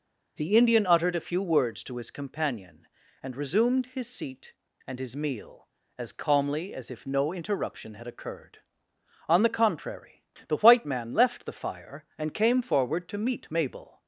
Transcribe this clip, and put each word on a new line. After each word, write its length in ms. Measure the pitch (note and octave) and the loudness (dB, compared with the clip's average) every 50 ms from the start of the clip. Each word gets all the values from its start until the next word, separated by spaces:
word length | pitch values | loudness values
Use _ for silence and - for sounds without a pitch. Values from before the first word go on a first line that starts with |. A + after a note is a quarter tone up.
| _ _ _ _ _ _ _ | _ _ _ _ _ _ _
The 180 | - D3+ F3 G3+ | -6 -2 2 4
Indian 300 | A#3 B3 A3+ A#3 A3 G#3 | 4 6 6 4 2 4
uttered 320 | F#3 F3 E3 E3 F3+ E3+ | 4 4 4 4 0 -2
a 60 | E3+ | -2
few 200 | - - F3 F#3 | -4 -2 -2 -2
words 400 | G3 F3 E3 D3 C3 A#2+ A2+ - - | 0 4 2 2 2 2 -4 -8 -10
to 100 | - B2 | -8 -8
his 160 | A#2+ A#2 - | -8 -8 -8
companion, 760 | - - C#3+ C3 - D#3 D#3+ C#3+ B2 G#2+ F#2+ F2 E2+ F2+ _ _ _ _ _ _ _ _ - | -10 -10 -10 -10 -4 -4 -2 -2 -2 -6 -12 -16 -20 -20 _ _ _ _ _ _ _ _ -10
and 140 | C3+ A#2+ | -8 -6
resumed 500 | B2+ C#3+ C3 D3 G#3+ A#3 B3 B3+ C4 A#3+ | -6 -6 0 2 2 4 4 2 0 -2
his 220 | - - C4 A#3 - | -2 -6 -8 -6 -6
seat 440 | - - E3 C3+ C3 _ - - _ _ _ _ _ _ _ | -6 -6 -8 -8 -10 _ -20 -20 _ _ _ _ _ _ _
and 140 | - C3 B2 | -10 -6 -6
his 160 | C3 A#2 A2+ | -6 -6 -6
meal 460 | C#3+ D3+ D3 C3 G#2 F2+ D2 C#2+ - _ _ _ _ _ _ _ | -4 -4 -4 -4 -6 -8 -14 -18 -20 _ _ _ _ _ _ _
as 140 | - A#2+ A2+ | -10 -10 -10
calmly 640 | - - - D#3 D3 C#3+ C#3 C#3+ C#3+ D#3 F3 G3 - | -8 -8 0 2 2 2 2 0 -2 -4 -6 -6 -8
as 180 | C3+ A#2 - | -10 -8 -8
if 160 | B2+ - - | -12 -10 -6
no 240 | C3+ C3+ C#3 C#3 D#3 | -2 0 0 0 0
interruption 640 | F#3 F3 E3 - G#3 E3+ B2+ G2+ - - - A#2 G#2 | -2 -6 -4 -4 -2 -2 -2 -6 -6 -10 -14 -14 -12
had 120 | G2+ A2+ | -10 -12
occurred. 520 | A#2+ - - - B2 G2+ E2 - - - - _ _ _ _ _ _ _ _ _ _ _ _ - - | -12 -12 -8 -8 -8 -8 -10 -14 -20 -20 -20 _ _ _ _ _ _ _ _ _ _ _ _ 0 2
On 140 | E3 F#3 G#3+ | 4 4 4
the 120 | A3+ A3+ | 2 2
contrary, 680 | - A3+ G#3+ E3+ - - B2 G#2 F#2 - - _ _ _ _ _ - - - | 2 2 2 2 -2 -8 -10 -10 -10 -14 -20 _ _ _ _ _ -20 -4 -4
the 80 | D#3 | -2
white 280 | - - A3+ A#3+ A#3+ - | 8 8 8 8 8 4
man 280 | D3 C3+ B2 A#2 A2+ | -4 -4 -2 -4 -2
left 340 | B2 F3+ B3 A#3 - - - | 2 2 2 2 2 -8 -12
the 60 | - | -12
fire, 520 | A#2+ - - A2+ F#2 F2+ F#2+ - - D3+ _ _ _ | -10 -6 -6 -6 -6 -6 -12 -14 -14 -14 _ _ _
and 160 | - D#3 D#3 D3+ | -6 -6 -6 0
came 300 | - G#3+ A#3 B3 B3+ A#3 | 0 2 2 2 2 0
forward 440 | - E3 C#3 B2+ A#2+ D3 F3+ F3+ - | 2 0 0 2 2 -2 -4 -4 -6
to 80 | - | -6
meet 340 | G3+ G#3+ B3+ A#3+ - - - | -4 -2 -2 -4 -4 -8 -4
Mabel. 480 | D#3 E3 D#3 B2 - F#2+ D#2+ - - _ _ | -2 -2 -2 -2 -4 -10 -16 -16 -20 _ _